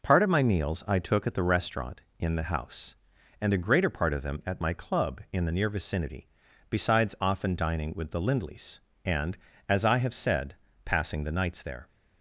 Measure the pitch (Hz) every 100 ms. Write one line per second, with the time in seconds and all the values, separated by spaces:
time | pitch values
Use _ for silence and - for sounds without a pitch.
0 | - 151 202 165 127 90 73 80 - 98
1 | - 104 - - 90 90 - - 62 -
2 | _ _ 85 80 80 76 58 - - -
3 | _ _ _ _ 104 98 90 147 190 -
4 | 82 71 71 73 - 92 82 82 - 180
5 | 85 65 - 95 85 87 107 101 - 95
6 | 73 - - _ _ _ _ 107 - 113
7 | 113 - 95 95 95 87 80 82 78 -
8 | 78 85 98 135 76 - - - _ _
9 | - 78 76 - - - - 98 110 120
10 | 123 - 127 78 71 - _ _ - 82
11 | 76 78 73 85 92 - - 62 - _
12 | _ _